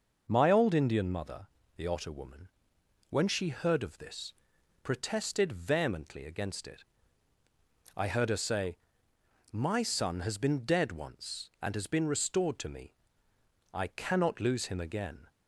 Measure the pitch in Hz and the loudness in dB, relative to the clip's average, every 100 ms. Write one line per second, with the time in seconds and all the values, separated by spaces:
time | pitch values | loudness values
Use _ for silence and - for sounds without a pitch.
0 | _ _ - 110 151 202 233 165 131 110 | _ _ 2 6 8 8 8 4 4 4
1 | 92 90 78 - - _ _ - 85 87 | 2 -2 -4 -12 -14 _ _ -6 -2 -2
2 | - 71 67 71 95 _ _ _ _ _ | -4 -8 -12 -14 -20 _ _ _ _ _
3 | _ 135 196 - 180 131 170 160 95 - | _ 2 2 0 -2 0 2 2 0 -8
4 | - - - _ _ _ _ _ - 131 | -14 -12 -12 _ _ _ _ _ -4 -4
5 | - 220 - - 190 92 85 156 156 82 | -2 -2 -2 0 0 0 0 2 2 -2
6 | 71 71 69 87 101 - - 53 - _ | -8 -12 -10 -6 -6 -6 -14 -18 -20 _
7 | _ _ _ _ _ _ _ _ - - | _ _ _ _ _ _ _ _ -14 -4
8 | 98 107 117 101 - 110 92 - _ _ | 0 2 2 0 0 0 -2 -6 _ _
9 | _ _ _ _ - 104 143 226 226 - | _ _ _ _ -10 -2 0 0 0 0
10 | 98 90 92 101 139 147 113 175 147 80 | 0 0 -4 0 0 0 2 2 2 -4
11 | 67 - - - - _ - 110 92 160 | -10 -12 -12 -12 -14 _ -4 -4 0 0
12 | 156 143 - 185 175 131 76 69 - _ | 2 0 0 0 0 -2 -8 -10 -14 _
13 | _ _ _ _ _ _ _ 90 92 - | _ _ _ _ _ _ _ -4 -4 -6
14 | - 185 170 - 110 123 - 92 85 104 | 0 2 2 2 0 0 -2 -4 -4 -4
15 | 95 76 - _ | -6 -10 -20 _